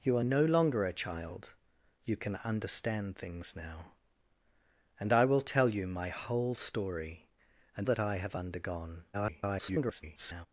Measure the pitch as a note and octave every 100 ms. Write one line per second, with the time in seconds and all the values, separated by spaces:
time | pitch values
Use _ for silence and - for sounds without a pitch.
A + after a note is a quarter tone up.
0 | C3 A#2+ A#2+ C#3 D#3+ E3 E3 A#2 F#2+ E2+
1 | - E2+ E2+ F2+ - - _ _ _ _
2 | - G#2 A2+ G2 A2+ A2 G#2 - A2+ G#2+
3 | G2+ F#2+ F#2 F2 F2 E2+ E2 D#2+ E2 _
4 | _ _ _ _ _ _ _ _ _ -
5 | G#2 A#2 C3 C#3 C#3 C#3 B2+ G#2 F#2 F2+
6 | F2+ - - A#2+ B2 B2 - A2+ F#2+ E2+
7 | D#2+ E2 _ _ _ _ _ - G2+ A2+
8 | G#2 G2 F#2+ F#2 F2+ F2+ F#2 F2 E2 E2+
9 | - G2+ G#2+ - G2+ G2 - D#3 B2 -
10 | D#2 - - E2+ E2+